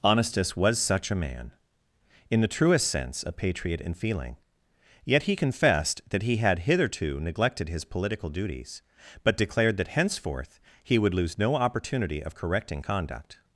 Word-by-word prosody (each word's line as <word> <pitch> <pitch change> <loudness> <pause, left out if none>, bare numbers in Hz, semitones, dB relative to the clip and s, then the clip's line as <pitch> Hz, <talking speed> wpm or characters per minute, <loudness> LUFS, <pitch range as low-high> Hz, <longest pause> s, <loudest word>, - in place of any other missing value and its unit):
Honestus 105 -3 +3
was 105 +6 +3
such 95 -3 +1
a 95 -3 -1
man: 65 -6 -8 0.8
in 115 0 +4
the 110 - 0
truest 165 0 +5
sense 65 -4 -3
a - - -6
patriot 90 -2 -4
in 85 - -6
feeling, 90 - -5 0.7
yet 145 +3 +5
he 200 -1 +1
confessed 155 -9 +3
that 100 -1 -1
he 120 0 +1
had 100 -6 +3
hitherto 75 -4 +1
neglected 80 -1 -1
his 85 -1 -6
political 100 -1 -4
duties, 90 - -7 0.4
but - - +4
declared 115 -2 +2
that - - -2
henceforth 155 - -2 0.2
he 120 - +3
would 105 -4 +2
lose 85 -1 -2
no 110 +8 +2
opportunity 125 - -1
of - - -10
correcting 75 - -3
conduct. 90 -1 -6
95 Hz, 160 wpm, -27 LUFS, 85-115 Hz, 0.8 s, truest